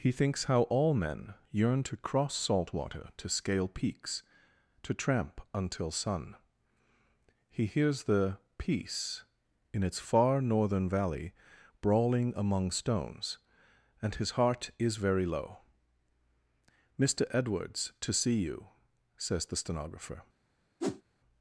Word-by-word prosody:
He 130 - +4
thinks 140 +2 +1
how 120 -3 +5
all 145 +7 +4
men 100 - -3 0.2
yearn 120 +5 +3
to - - -6
cross 140 0 0
salt 95 -10 +1
water, - - -7
to - - -9
scale 95 -2 +1
peaks, 95 - -4 0.6
to - - -3
tramp - - 0
until 90 -4 -3
sun. 80 - -3 1.1
He 115 - -1
hears 150 +5 +2
the 100 -2 +2 0.2
Peace, - - -2 0.5
in 100 - -1
its 90 -1 -1
far 125 +4 +5
northern 105 -6 +2
valley, 95 -5 -1 0.5
brawling 120 +3 +4
among 100 -2 +1
stones, 90 +1 -2 0.6
and 105 -2 -2
his 105 - -1
heart 125 -1 +2
is 110 -3 0
very 95 -2 +3
low. 85 - -5 1.4
"Mister 135 0 +3
Edwards 120 -4 -1
to - - -2
see 120 -3 +4
you," 90 - -6 0.5
says - - -1
the - - -7
stenographer. 80 -1 -6
105 Hz, 120 wpm, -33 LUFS, 95-125 Hz, 1.4 s, how